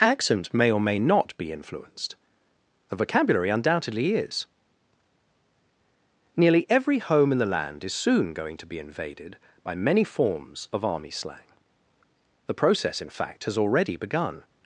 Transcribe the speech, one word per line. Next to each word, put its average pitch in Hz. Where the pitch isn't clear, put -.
Accent 220
may 120
or 104
may 104
not 165
be 80
influenced: -
the 101
vocabulary 107
undoubtedly 139
is. -
Nearly 170
every 262
home 147
in 131
the 120
land 73
is 92
soon 160
going 78
to -
be 82
invaded 76
by 87
many 143
forms 76
of 104
army 78
slang: -
the -
process -
in 76
fact -
has 107
already 113
begun. 104